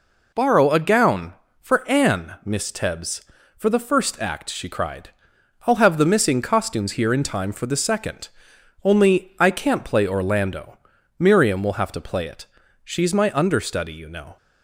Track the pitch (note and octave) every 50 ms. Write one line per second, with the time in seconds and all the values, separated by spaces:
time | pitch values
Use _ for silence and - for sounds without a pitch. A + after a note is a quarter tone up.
0 | _ _ _ _ _ _ _ - B3+ C#4 A#3 D#3+ C#3 C#3+ D3 E3 D#3 F#3+ G#3 A#3+
1 | A#3+ F3 G#2+ F2+ E2+ E2+ - _ _ _ _ _ _ - C4 B3 - - C4 C#4+
2 | C#4 F#3 A2 F2+ E2 F2+ F#2 - _ G#2 G#2+ G2+ - - - - - F#2 E2 E2
3 | E2+ - - - _ _ _ _ _ _ _ _ - A3 G#3+ A#3+ A#3+ - D4 C4+
4 | - - - - A#2+ F#2 D2+ - - - - - - F2+ - - F2+ D#2 C2+ C2
5 | - - _ _ _ _ _ _ _ _ _ _ - A#3+ A#3+ G3+ A3+ G3 E3 D3+
6 | D3+ D#3+ G#3 A3 - - C3+ B2 - - - A3 - - - A2+ G2+ G2 - -
7 | A2+ A2 B2 C3+ C3 - - G2+ F#2 G2 G2+ - - A#2+ C#3 C#3 - - A3 G#3+
8 | - E2 - - - - _ - - - - _ _ _ _ - - F#3+ G3+ G#3
9 | G3+ G3 F#3+ F3+ - - _ - F3 F#3+ F#3+ - - C#4+ A#3+ D3+ - - - A2
10 | G#2 F#2 F#2+ G2 F#2 F#2+ G#2 G#2 G2 F#2+ E2+ D#2 - - - _ _ _ _ _
11 | _ _ _ _ E3 F#3+ G#3+ G3 C#3 G#2+ F#2 F#2+ G2+ G2+ F#2+ A2 G2 - - -
12 | - - - F#2 E2+ D2 - - - _ _ _ _ _ _ _ _ - - -
13 | F3 F3 F3 G3+ G#3 G3+ - C3+ E3 G3 D#3+ A2 - - - F2+ E2+ E2 D#2 D#2+
14 | D#2+ D2+ E2+ E2 C#2+ C#2 - _ _ _ _ _